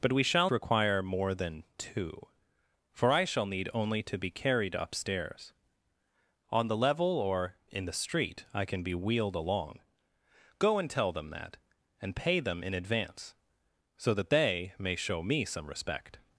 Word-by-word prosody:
But 130 Hz, -, +3 dB
we 135 Hz, +1 st, +5 dB
shall 175 Hz, +7 st, +6 dB
require 105 Hz, -, +3 dB
more 95 Hz, +1 st, -1 dB
than 85 Hz, -4 st, -6 dB
two, -, -, -7 dB, 0.6 s
for 120 Hz, -, +4 dB
I 150 Hz, +7 st, +6 dB
shall 130 Hz, -, 0 dB
need 95 Hz, -1 st, -3 dB
only 110 Hz, -1 st, 0 dB
to 100 Hz, -, -5 dB
be 95 Hz, 0 st, -3 dB
carried 115 Hz, -3 st, +1 dB
upstairs. -, -, -4 dB, 1.0 s
On 115 Hz, 0 st, +2 dB
the 110 Hz, -, +1 dB
level 145 Hz, +9 st, +3 dB
or 95 Hz, -, 0 dB, 0.2 s
in 95 Hz, -2 st, -4 dB
the 85 Hz, -, -6 dB
street -, -, -1 dB
I 100 Hz, -1 st, 0 dB
can 95 Hz, -2 st, -4 dB
be 90 Hz, 0 st, -2 dB
wheeled 105 Hz, +3 st, 0 dB
along. -, -, -2 dB, 0.8 s
Go 210 Hz, +1 st, +5 dB
and 175 Hz, -7 st, -2 dB
tell -, -, +1 dB
them 75 Hz, -3 st, -7 dB
that, 80 Hz, -, -10 dB, 0.4 s
and 95 Hz, -, -6 dB
pay 175 Hz, +1 st, +3 dB
them 85 Hz, -, -2 dB
in 95 Hz, +1 st, -4 dB
advance, 90 Hz, -1 st, -3 dB, 0.6 s
so 115 Hz, -, +2 dB
that 100 Hz, -1 st, -3 dB
they 95 Hz, -, +4 dB
may 95 Hz, -2 st, -1 dB
show 85 Hz, -1 st, -2 dB
me 140 Hz, +6 st, +2 dB
some 80 Hz, -5 st, -6 dB
respect. 75 Hz, -, -7 dB
100 Hz, 170 wpm, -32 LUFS, 90-125 Hz, 1.0 s, shall